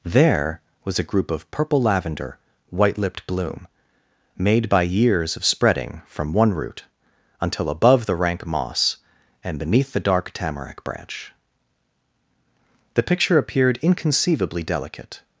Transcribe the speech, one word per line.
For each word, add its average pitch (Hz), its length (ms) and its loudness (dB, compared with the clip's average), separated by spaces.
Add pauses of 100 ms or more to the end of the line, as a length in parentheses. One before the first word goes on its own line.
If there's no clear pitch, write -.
"There" 85 580 2 (220)
was 95 140 -4
a 85 120 -4
group 95 200 0
of 80 220 -6
purple 151 280 0
lavender, 85 600 -2 (300)
white 98 280 2
lipped 101 300 -4
bloom, 90 400 -6 (680)
made 107 320 2
by 95 140 4
years 90 540 2
of - 100 -10
spreading 80 640 0
from 78 260 -4
one 107 200 4
root, 69 320 -6 (540)
until 92 300 -2
above 113 380 4
the 95 80 0
rank 87 300 -2
moss 73 520 -4 (460)
and 82 160 -6
beneath 92 340 0
the 101 60 -2
dark 92 340 0
tamarack 71 500 -8
branch - 500 -12 (1600)
the 113 100 2
picture 180 340 0
appeared 127 440 0
inconceivably 147 840 0
delicate. 76 580 -8 (180)